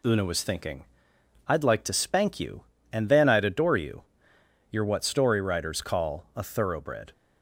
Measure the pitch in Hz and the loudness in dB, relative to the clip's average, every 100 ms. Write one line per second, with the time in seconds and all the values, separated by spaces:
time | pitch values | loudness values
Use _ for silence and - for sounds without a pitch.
0 | 120 113 92 85 - 90 - 67 - _ | 2 2 0 -4 -4 -6 -6 -10 -16 _
1 | _ _ _ _ - 156 143 110 - - | _ _ _ _ -2 2 4 2 0 -4
2 | - 185 208 - 76 - _ _ _ 110 | 0 0 0 -4 -10 -10 _ _ _ -4
3 | 107 147 143 110 101 95 170 117 73 - | 4 6 6 4 2 0 0 0 -2 -12
4 | _ _ _ _ _ _ _ 110 104 95 | _ _ _ _ _ _ _ -4 -2 -2
5 | - - 131 104 95 87 80 - - 95 | -2 2 2 2 0 -2 -4 -8 -4 -2
6 | 80 73 - - 101 - 98 80 71 53 | -2 -6 -12 -12 -8 -4 -2 -4 -8 -14
7 | - _ _ _ | -16 _ _ _